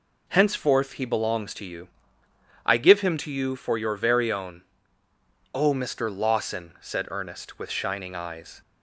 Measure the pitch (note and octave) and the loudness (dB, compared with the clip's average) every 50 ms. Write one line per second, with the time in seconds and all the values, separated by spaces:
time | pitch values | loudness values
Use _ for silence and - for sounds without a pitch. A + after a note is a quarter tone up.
0 | _ _ _ _ _ _ - F3 G#3 - - - - D3+ C3+ C3+ C#3 - - - | _ _ _ _ _ _ 2 4 4 4 2 0 2 4 4 4 2 -2 -6 -8
1 | C3 A#2+ A#2+ A2 A2+ A2 A2+ A2 G#2+ G2+ - - G#2 F2+ F2 E2+ F2 - _ _ | -2 -2 0 0 0 0 0 -2 -4 -8 -10 -12 -10 -10 -10 -12 -14 -16 _ _
2 | _ _ _ _ _ _ _ _ _ _ _ _ _ - A#2+ A#2+ B2 E3 G3+ G3+ | _ _ _ _ _ _ _ _ _ _ _ _ _ 2 2 6 8 8 8 8
3 | G3 F#3 E3 D3+ - D3+ C#3 C3+ C3+ C3 C3 B2+ - - A#2 A2+ A2 A2 G#2+ G2 | 6 -2 -2 -2 -6 -6 -4 -2 -2 -2 -4 -6 -2 -2 -2 0 0 -2 -2 0
4 | A2 A#2 A#2+ B2 A#2+ A2+ G#2 G2 F#2+ F2+ F2 F2 _ _ _ _ _ _ _ _ | 2 4 4 4 2 0 -2 -2 -4 -8 -12 -16 _ _ _ _ _ _ _ _
5 | _ _ _ _ _ _ _ _ _ _ - C3 D3 D3+ C#3 C3 B2+ - - - | _ _ _ _ _ _ _ _ _ _ -2 2 2 4 2 2 -2 -4 -4 -4
6 | A#2+ A2 G2 F#2+ G#2+ A2 A2+ A2 - - - F#2 F2 E2+ - - - - - G2 | -4 -4 -2 0 2 2 2 2 0 -4 -8 -8 -10 -12 -20 -20 -14 -6 -6 -6
7 | F#2+ - - G2 F#2+ F#2 E2+ - - - - - G2 - - - - G2+ G2 G2+ | -4 -4 -6 -8 -8 -8 -10 -14 -16 -16 -12 -12 -10 -8 -6 -4 -4 -4 -4 -4
8 | F#2+ F#2 F2+ F2+ E2+ E2+ E2 E2 E2 - - - _ _ _ _ | -6 -8 -8 -8 -8 -8 -10 -12 -14 -18 -20 -20 _ _ _ _